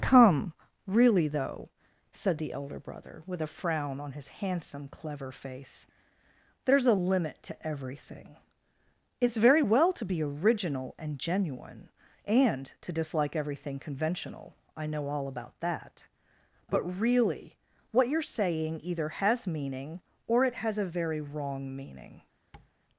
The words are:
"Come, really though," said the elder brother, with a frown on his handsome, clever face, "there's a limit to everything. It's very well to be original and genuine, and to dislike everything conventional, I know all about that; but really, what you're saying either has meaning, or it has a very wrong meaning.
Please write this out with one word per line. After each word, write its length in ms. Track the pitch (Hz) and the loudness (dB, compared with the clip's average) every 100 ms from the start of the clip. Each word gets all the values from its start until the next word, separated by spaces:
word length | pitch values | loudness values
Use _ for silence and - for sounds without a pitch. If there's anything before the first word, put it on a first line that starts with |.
"Come, 520 | - 254 226 147 165 - _ _ - | 8 10 10 6 -2 -10 _ _ 0
really 400 | 208 247 196 151 | 4 6 6 2
though," 420 | 147 135 - - _ _ _ _ | -2 -4 -8 -12 _ _ _ _
said 280 | - 202 156 | -4 -2 -2
the 140 | 156 | -4
elder 260 | - 143 139 | -6 -8 -10
brother, 420 | - - - - 170 | -10 -12 -14 -16 -10
with 120 | 175 | -6
a 140 | 156 | -6
frown 460 | - 175 160 143 135 | -4 -2 -2 -4 -6
on 140 | 143 | -8
his 160 | 139 - - | -10 -14 -8
handsome, 480 | 190 180 - 147 143 | -4 -4 -6 -10 -12
clever 440 | - 156 143 135 | -10 -10 -8 -10
face, 540 | - 135 131 135 - - _ _ _ _ _ _ _ | -10 -12 -12 -12 -14 -14 _ _ _ _ _ _ _
"there's 220 | - 277 247 | 2 4 6
a 80 | |
limit 500 | 196 180 185 160 - | 4 4 2 0 -6
to 240 | - 170 160 | -14 -6 -4
everything. 720 | 143 131 143 - - - 147 _ _ _ _ _ _ _ _ | -4 -6 -10 -14 -16 -16 -20 _ _ _ _ _ _ _ _
It's 160 | 240 | 0
very 260 | 240 233 302 | 6 6 8
well 320 | 233 233 349 | 6 4 4
to 120 | - 180 | 2 -2
be 160 | 170 | -2
original 720 | 147 143 196 226 175 135 131 - | -2 2 2 2 0 -4 -6 -8
and 180 | 147 143 | -6 -4
genuine, 720 | - 190 175 127 117 113 - _ _ _ - | -2 0 0 -4 -10 -16 -20 _ _ _ 0
and 460 | 233 262 131 139 - | 4 4 2 -8 -10
to 100 | - | -6
dislike 440 | 160 160 160 147 156 | -4 -2 0 0 0
everything 440 | 147 139 143 139 | -4 -6 -6 -8
conventional, 760 | - 139 156 180 131 73 - _ _ - | -8 -4 -2 -2 -8 -12 -16 _ _ -8
I 100 | 151 | -6
know 220 | 151 143 | -4 -4
all 200 | 147 139 | -4 -4
about 320 | 131 117 _ | -8 -12 _
that; 440 | 175 156 - - - _ _ _ _ _ _ | -4 -4 -8 -20 -20 _ _ _ _ _ _
but 140 | 190 | -2
really, 720 | 175 185 233 247 220 131 - _ _ _ _ | -2 -2 2 4 4 0 -8 _ _ _ _
what 180 | 233 247 | 2 4
you're 140 | 311 | 0
saying 580 | - - 185 160 156 160 | -2 0 0 0 -2 -4
either 280 | 175 160 156 | -4 -2 -4
has 380 | - 202 240 190 | 0 0 2 -2
meaning, 540 | 160 139 131 139 170 _ _ - | -2 -4 -6 -8 -12 _ _ 0
or 160 | 233 | 2
it 100 | 254 247 | 2 0
has 200 | 220 208 | -4 -2
a 80 | 185 | -2
very 360 | 170 165 156 | -2 -2 -2
wrong 540 | 147 147 143 135 135 135 | -4 -6 -4 -4 -6 -8
meaning. 460 | 139 135 - - _ _ _ - _ _ _ | -10 -14 -16 -20 _ _ _ -20 _ _ _